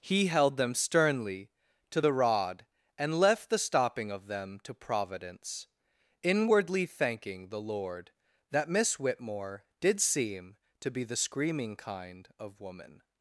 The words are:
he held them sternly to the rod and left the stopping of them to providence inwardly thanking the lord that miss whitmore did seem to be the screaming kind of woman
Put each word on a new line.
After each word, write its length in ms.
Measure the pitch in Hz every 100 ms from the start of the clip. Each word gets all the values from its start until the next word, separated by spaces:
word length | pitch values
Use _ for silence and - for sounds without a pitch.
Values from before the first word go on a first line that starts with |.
he 240 | - 196
held 320 | 190 160 139 135
them 160 | 123
sternly 760 | 120 - 170 156 135 104 95 98 _ _ _ _
to 100 | 165
the 140 | 151
rod 520 | 131 120 107 90 92 - _ _ -
and 220 | 147 160
left 300 | 196 220 -
the 100 | 220
stopping 520 | - 147 123 - 107
of 160 | 101 101
them 320 | 101 98 98
to 100 | -
providence 960 | 127 - 110 95 92 90 90 - - - _ _ _ _ _
inwardly 640 | 175 196 226 208 170 190 180
thanking 600 | - 131 113 104 92 92
the 120 | 107
lord 500 | 107 104 95 87 90 _ _ _ _
that 180 | 143 151
miss 300 | 190 233 -
whitmore 680 | 131 - 117 104 98 101 _ _
did 200 | 185 202
seem 560 | - 147 110 92 90 - _ _
to 100 | 139
be 120 | 127
the 140 | 113 117
screaming 600 | - 135 156 156 113 104
kind 520 | - 98 90 90 90 _
of 220 | 110 98
woman 400 | 98 92 69 78 _ _